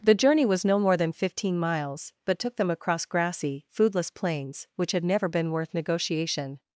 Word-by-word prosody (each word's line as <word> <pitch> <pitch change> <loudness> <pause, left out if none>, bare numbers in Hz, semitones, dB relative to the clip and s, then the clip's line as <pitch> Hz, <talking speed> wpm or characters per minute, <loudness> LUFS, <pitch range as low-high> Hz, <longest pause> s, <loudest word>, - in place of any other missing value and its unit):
The 215 0 +8
journey 275 +5 +5
was 190 -1 +1
no 200 0 +4
more 190 -3 +4
than 170 -2 +1
fifteen 185 +1 -2
miles, 155 -3 -3
but 185 -3 0
took 245 0 -4
them 205 -6 +1
across 170 0 -1
grassy, 155 -5 -2
foodless 200 -6 +2
plains 145 -7 -5
which 180 +2 -1
had 180 -2 0
never 190 +2 +2
been 165 -2 -1
worth 160 0 -4
negotiation. 160 -4 -2
175 Hz, 185 wpm, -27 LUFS, 160-195 Hz, -, The